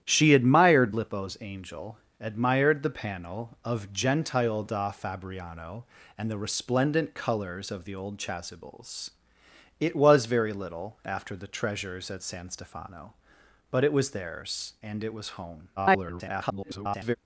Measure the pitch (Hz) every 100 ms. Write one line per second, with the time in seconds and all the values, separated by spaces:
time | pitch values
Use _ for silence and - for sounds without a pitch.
0 | - - 151 143 123 151 180 147 120 110
1 | 101 101 95 - 107 98 92 76 98 110
2 | _ _ 110 104 123 131 143 151 147 -
3 | 107 95 87 98 117 - 117 120 101 98
4 | 123 147 147 131 120 107 101 104 101 -
5 | 101 95 92 95 87 82 82 107 - -
6 | - - 110 104 107 - - 123 143 151
7 | 165 - - 110 95 90 98 101 87 95
8 | 98 101 - 87 - 85 - - - -
9 | - _ _ _ _ - _ _ 156 165
10 | 147 147 113 120 110 98 92 82 101 -
11 | 98 95 - 95 98 - 110 101 98 92
12 | - 95 - 90 90 - - 82 82 85
13 | - _ _ _ _ _ _ 127 143 143
14 | 127 101 85 76 - - - _ 107 104
15 | 110 107 101 - 85 82 95 95 98 95
16 | 87 87 92 95 110 98 98 95 101 101
17 | 110 117